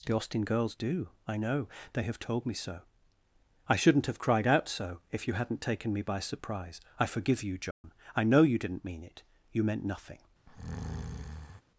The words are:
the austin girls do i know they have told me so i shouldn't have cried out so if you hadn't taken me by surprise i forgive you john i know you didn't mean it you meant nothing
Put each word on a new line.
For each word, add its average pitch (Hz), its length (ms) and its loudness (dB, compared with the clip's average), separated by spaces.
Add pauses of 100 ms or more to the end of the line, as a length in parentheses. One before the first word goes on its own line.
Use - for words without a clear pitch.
the 113 80 2
austin 110 280 0
girls 110 320 0
do 127 360 -2 (180)
i 107 100 -2
know 113 300 0 (240)
they 120 120 -2
have - 180 -4
told 117 240 -2
me 113 100 -2
so 87 260 -8 (840)
i 110 80 4
shouldn't 143 320 6
have 123 100 -4
cried 110 300 4
out 143 220 4
so 90 300 -6 (120)
if - 160 -4
you 117 60 0
hadn't 117 280 -2
taken 113 320 -2
me 101 100 0
by 98 180 -2
surprise 92 580 -8 (200)
i 113 80 4
forgive 120 360 0
you 95 140 -4
john - 340 -10 (240)
i 117 80 2
know 127 200 8
you 127 160 6
didn't 90 260 -4
mean 85 180 -8
it - 200 -18 (280)
you 113 120 2
meant 107 220 0
nothing - 440 -8 (1500)